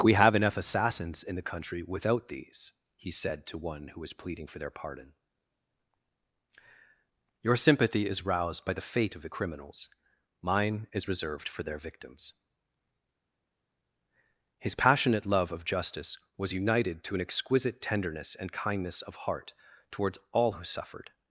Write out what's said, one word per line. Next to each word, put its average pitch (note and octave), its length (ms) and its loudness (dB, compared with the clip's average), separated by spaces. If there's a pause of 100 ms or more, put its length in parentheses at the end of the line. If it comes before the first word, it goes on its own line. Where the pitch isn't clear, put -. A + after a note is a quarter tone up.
"We A2 100 10
have G#2 220 8
enough G#2 220 4
assassins F2 640 -2
in F#2+ 140 -6
the F2+ 120 -6
country E2+ 360 -8
without G#2 440 -2
these," - 460 -10 (220)
he - 160 -6
said D2+ 360 2
to - 100 -10
one D2+ 320 -8
who - 100 -14
was D#2+ 140 -6
pleading D#2+ 340 -8
for - 100 -16
their D2 140 -8
pardon. C2+ 420 -12 (2250)
"Your A#2+ 140 4
sympathy A2+ 520 6
is G2 180 -4
roused F2 400 0
by F2+ 100 -2
the - 140 -6
fate A2+ 280 0
of D#2 80 -14
the D#2 60 -8
criminals; D2 600 -6 (520)
mine G#2 520 0
is G2+ 160 -2
reserved D#2 400 -4
for - 140 -8
their D2+ 140 -6
victims." - 560 -12 (2250)
His - 160 -2
passionate B2+ 500 4
love F#2+ 260 4
of E2+ 120 -8
justice - 560 -4 (180)
was F#2 160 -2
united G2 500 2
to G2+ 120 -6
an F2+ 60 0
exquisite - 600 0
tenderness F2 540 -2
and F#2 160 -8
kindness F#2+ 500 -4
of - 140 -12
heart - 380 -6 (360)
towards G2 300 -2 (120)
all A2+ 220 4
who F2 100 -12
suffered. - 480 -6 (200)